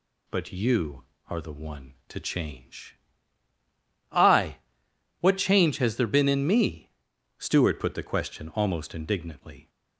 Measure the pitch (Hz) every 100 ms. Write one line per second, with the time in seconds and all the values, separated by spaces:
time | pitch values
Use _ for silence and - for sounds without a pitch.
0 | _ _ _ 95 85 92 113 117 76 69
1 | _ _ _ 85 80 76 78 73 67 -
2 | _ - - 90 78 65 - - - _
3 | _ _ _ _ _ _ _ _ _ _
4 | _ 156 196 147 85 71 _ _ _ _
5 | _ _ 185 190 - 196 165 131 123 107
6 | 113 139 139 139 139 233 147 82 _ _
7 | _ _ _ _ - 151 113 82 92 -
8 | 82 92 76 - 80 107 104 85 - 85
9 | 78 98 82 78 - 67 _ _ _